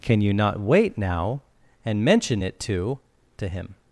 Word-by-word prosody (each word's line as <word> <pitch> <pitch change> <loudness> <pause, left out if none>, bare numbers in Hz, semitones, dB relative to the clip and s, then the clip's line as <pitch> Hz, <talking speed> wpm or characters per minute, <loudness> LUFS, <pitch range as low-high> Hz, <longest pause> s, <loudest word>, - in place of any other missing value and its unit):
Can 115 -4 +2
you 100 -1 +2
not 105 +1 +1
wait 175 - +3
now 95 +7 -3 0.4
and 105 -2 -1
mention 175 - +3
it 95 0 -6
to 110 +6 -4 0.4
to 100 - -5
him?" 90 +2 -10
105 Hz, 170 wpm, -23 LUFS, 100-130 Hz, 0.4 s, wait